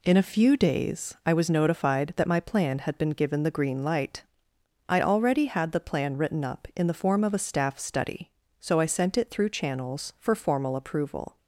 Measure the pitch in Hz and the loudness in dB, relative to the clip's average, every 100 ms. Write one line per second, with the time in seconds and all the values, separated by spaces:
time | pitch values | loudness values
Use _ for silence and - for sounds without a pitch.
0 | 180 185 190 214 240 285 175 - - 165 | 6 4 4 4 4 6 4 2 -2 -6
1 | - - - 170 170 160 156 165 143 135 | -10 -4 0 2 4 4 2 2 0 0
2 | 147 - 170 170 - 214 156 135 - 143 | -2 0 0 0 0 0 0 -2 -6 -2
3 | 156 147 143 147 156 151 139 131 143 160 | -4 0 -2 0 -2 0 -2 -2 -2 -2
4 | 139 - _ _ _ _ _ _ - 180 | -4 -10 _ _ _ _ _ _ -2 0
5 | - 208 240 262 294 175 160 170 - 147 | 2 2 2 2 0 -2 -2 -4 -2 -2
6 | 143 139 156 160 135 - - - 170 165 | -2 -2 -2 -2 -4 -8 -10 -2 -2 0
7 | 190 196 208 202 - 147 135 - - 135 | 0 2 0 -2 -2 -2 -2 -4 -6 -4
8 | - - - _ _ _ - 165 160 - | -4 -8 -14 _ _ _ 0 2 2 0
9 | 180 240 226 - 208 - 147 131 127 143 | 0 0 -2 -2 -2 -2 -4 -4 -6 -8
10 | - _ - 214 - 139 135 131 - 151 | -10 _ -2 0 0 0 0 -4 -4 -4
11 | 143 - - _ | -4 -6 -10 _